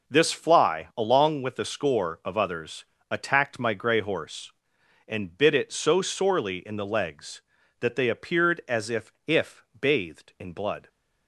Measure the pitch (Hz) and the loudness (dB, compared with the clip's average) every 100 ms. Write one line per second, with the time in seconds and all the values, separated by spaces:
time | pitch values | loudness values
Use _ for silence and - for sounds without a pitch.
0 | _ 139 160 - 156 165 104 80 82 - | _ 2 2 -2 4 6 6 0 -8 -6
1 | 110 135 151 151 127 - 104 - 143 117 | 2 4 4 0 -6 -6 -8 -2 0 0
2 | 85 82 98 95 92 82 80 - - _ | 0 -4 -4 -2 -2 -4 -10 -16 -20 _
3 | _ - - 139 139 - 117 95 117 113 | _ -8 0 2 2 -2 -4 -2 0 0
4 | 98 92 76 - - _ _ _ _ _ | -2 -6 -8 -14 -16 _ _ _ _ _
5 | - 107 95 85 147 139 113 - 151 175 | -10 -8 -8 2 4 4 -2 -2 0 2
6 | 190 - 196 180 101 92 104 104 101 110 | 0 -2 0 0 -2 -6 -8 -8 -4 -2
7 | 85 78 - - _ _ _ _ 117 - | -2 -8 -18 -18 _ _ _ _ -2 0
8 | 123 110 - 170 170 170 - 117 104 113 | 0 -2 -2 2 2 0 -2 -4 -2 -6
9 | - _ - 156 - - _ 113 135 147 | -6 _ 0 0 0 -12 _ _ 0 0
10 | 85 73 - _ 90 82 101 80 - _ | -2 -14 -20 _ -12 -6 -6 -6 -12 _
11 | _ _ | _ _